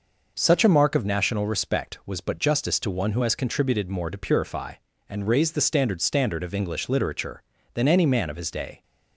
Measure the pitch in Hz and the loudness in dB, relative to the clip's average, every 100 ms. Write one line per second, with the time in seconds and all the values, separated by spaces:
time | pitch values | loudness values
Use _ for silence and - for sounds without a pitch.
0 | _ _ _ - - 170 214 156 143 143 | _ _ _ -4 2 4 6 6 4 2
1 | 104 101 - 107 104 110 - 90 - - | 0 0 0 0 0 -2 -2 -2 -4 -14
2 | - 90 - 82 147 151 - - 104 90 | -8 -6 -4 -2 0 0 -2 -4 -2 -2
3 | 101 104 117 - 123 - 135 107 92 95 | 0 0 -2 -2 -2 0 0 0 -2 -4
4 | 85 98 - 139 - 76 64 - _ _ | -4 -6 0 0 0 -6 -8 -14 _ _
5 | _ 101 101 123 160 - - 147 127 90 | _ -4 0 2 2 0 0 2 0 0
6 | - 143 123 82 85 98 90 80 - 131 | -2 0 0 -2 -4 -2 -2 -4 -2 0
7 | 90 - 71 62 _ _ _ - 131 185 | 0 -2 -8 -10 _ _ _ 0 2 4
8 | 160 123 82 78 80 85 69 - _ _ | 4 2 0 -4 -6 -6 -8 -12 _ _
9 | _ | _